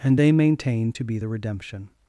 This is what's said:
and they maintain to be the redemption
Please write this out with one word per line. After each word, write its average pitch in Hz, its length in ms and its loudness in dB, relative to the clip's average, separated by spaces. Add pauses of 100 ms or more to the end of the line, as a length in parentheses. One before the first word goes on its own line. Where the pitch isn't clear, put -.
and 131 140 4
they 147 160 4
maintain 139 640 2
to 127 120 -8
be 110 160 -6
the 110 120 -6
redemption 104 600 -8 (200)